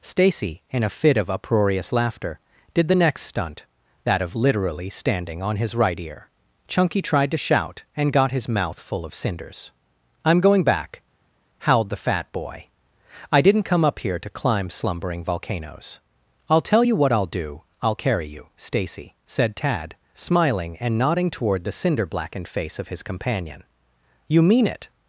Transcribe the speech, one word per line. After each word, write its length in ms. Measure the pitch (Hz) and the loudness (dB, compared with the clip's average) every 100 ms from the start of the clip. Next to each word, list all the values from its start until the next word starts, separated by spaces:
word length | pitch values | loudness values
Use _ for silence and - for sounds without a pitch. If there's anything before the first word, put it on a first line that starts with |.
Stacy, 600 | - - 190 - 90 82 _ | -4 2 4 2 -6 -8 _
in 120 | 127 | -2
a 60 | 107 | -2
fit 260 | - 156 | 2 4
of 140 | 120 92 | 4 0
uproarious 600 | 95 - 110 101 95 - | -4 0 2 4 2 0
laughter, 480 | 120 120 - 90 76 _ _ _ | 0 0 -4 -8 -8 _ _ _
did 140 | - 160 | 0 2
the 80 | |
next 280 | 180 165 - | 4 4 0
stunt, 440 | - - 80 76 _ _ _ _ | -6 -4 -6 -8 _ _ _ _
that 160 | - 95 | 0 0
of 140 | 87 | 0
literally 540 | 110 131 110 92 78 95 | 0 2 2 -2 -4 -8
standing 540 | - - 95 90 82 | -4 -2 -2 -4 -6
on 140 | 95 104 | -4 -2
his 180 | 113 | -2
right 240 | 117 104 87 | 2 2 0
ear. 300 | 82 71 - _ _ _ _ | -8 -12 -18 _ _ _ _
Chunky 320 | - 180 202 | 0 2 0
tried 300 | - 147 139 | 0 2 2
to 60 | 151 | -2
shout 460 | - 131 82 - - - | 2 2 2 -10 -12 -2
and 160 | 147 | 2
got 180 | 135 131 | 4 2
his 160 | 131 113 | 0 0
mouth 320 | 107 85 - | 0 -2 -6
full 260 | - 98 | -6 -6
of 100 | 82 | -6
cinders. 580 | - - 85 - - - _ _ _ _ _ | -6 -4 -6 -10 -12 -14 _ _ _ _ _
"I'm 160 | 160 175 | 2 4
going 240 | 190 202 | 6 4
back," 380 | 139 87 71 - _ _ _ _ _ _ | 4 0 -4 -16 _ _ _ _ _ _
howled 300 | - 123 101 | 2 2 2
the 60 | - | -4
fat 360 | - 92 - | -2 -2 -4
boy. 340 | 92 73 71 - _ _ _ _ - - | -8 -8 -12 -18 _ _ _ _ -20 2
"I 80 | 147 | 4
didn't 240 | 139 214 | 6 4
come 200 | - 170 | 2 2
up 160 | 156 - | 2 0
here 180 | 104 87 | -4 -4
to 120 | - | -6
climb 400 | - 131 107 92 | -2 0 0 -2
slumbering 540 | - 107 87 90 85 | -4 -4 -2 -4 -4
volcanoes." 760 | 85 87 - 92 78 69 - - _ _ _ _ _ | -2 -4 -4 -8 -8 -14 -16 -18 _ _ _ _ _
"I'll 120 | 160 | 2
tell 220 | - 220 | 4 4
you 140 | 240 202 | 4 4
what 160 | 139 | 4
I'll 180 | 113 92 | 2 0
do, 340 | 90 76 73 _ _ | -4 -6 -10 _ _
I'll 140 | 113 107 | -2 0
carry 320 | 139 101 76 | 0 0 -2
you, 200 | 73 - _ | -12 -18 _
Stacy," 600 | - 117 92 - 69 _ _ | -4 -4 -4 -8 -16 _ _
said 320 | - 117 - | -2 -2 0
Tad, 380 | 147 101 80 - _ | -4 -4 -8 -16 _
smiling 640 | - - 175 160 101 85 82 | -12 0 2 2 0 -4 -4
and 200 | 120 113 | -2 0
nodding 320 | 135 175 180 | 2 0 -2
toward 360 | - 113 95 92 | -2 -2 0 -2
the 80 | |
cinder 320 | - 180 135 90 | -2 -2 0 -2
blackened 420 | 90 80 98 87 | -4 -6 -8 -6
face 320 | - 78 - | -6 -6 -8
of 80 | 95 | -8
his 160 | 87 | -8
companion. 600 | - 92 131 104 85 78 - _ _ _ _ _ _ | -8 -6 -4 -4 -6 -12 -20 _ _ _ _ _ _
"You 160 | 160 | 4
mean 260 | 165 240 208 | 6 4 2
it?" 200 | 80 - _ | -2 -16 _